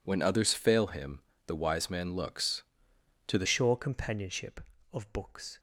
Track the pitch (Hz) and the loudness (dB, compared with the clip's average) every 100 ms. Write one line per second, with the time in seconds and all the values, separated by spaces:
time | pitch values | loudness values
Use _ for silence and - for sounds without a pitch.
0 | - 95 82 101 104 - 113 113 104 90 | 0 2 4 4 2 2 4 4 2 -4
1 | 69 69 _ _ - 82 80 80 - 90 | -8 -10 _ _ -6 -2 0 0 -2 -4
2 | 90 90 82 - - - _ _ _ _ | -2 -4 -6 -4 -4 -4 _ _ _ _
3 | _ _ - 101 92 - 123 123 147 131 | _ _ -2 0 2 4 4 4 0 -4
4 | - 107 95 - - - - - - 127 | -4 -4 -4 -6 -8 -12 -16 -20 -10 -10
5 | 101 - - - - - | -6 -8 -8 -14 -14 -14